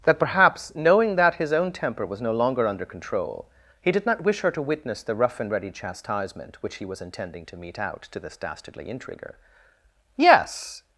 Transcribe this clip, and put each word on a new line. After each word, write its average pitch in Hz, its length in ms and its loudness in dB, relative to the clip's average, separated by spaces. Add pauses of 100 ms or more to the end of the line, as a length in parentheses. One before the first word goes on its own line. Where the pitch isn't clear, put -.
that 156 160 4
perhaps, 170 540 4
knowing 196 420 4
that 175 200 6
his 151 180 0
own 175 200 2
temper 113 340 -4
was 101 140 -6
no 117 120 0
longer 120 340 2
under 95 180 -2
control, 87 640 -6 (320)
he 180 100 2
did 196 140 0
not 226 180 0
wish 202 180 2
her 180 100 2
to 160 100 -6
witness 139 420 -4
the 110 120 -4
rough 120 260 2
and 107 100 -4
ready 98 200 -2
chastisement 92 920 -8
which - 160 -6
he 107 80 -10
was 92 160 -8
intending 87 440 -10
to 87 120 -16
mete 87 220 -12
out 98 320 -6
to 101 80 -10
this 87 180 -12
dastardly - 520 -10
intriguer. - 460 -12 (840)
Yes! - 680 4 (160)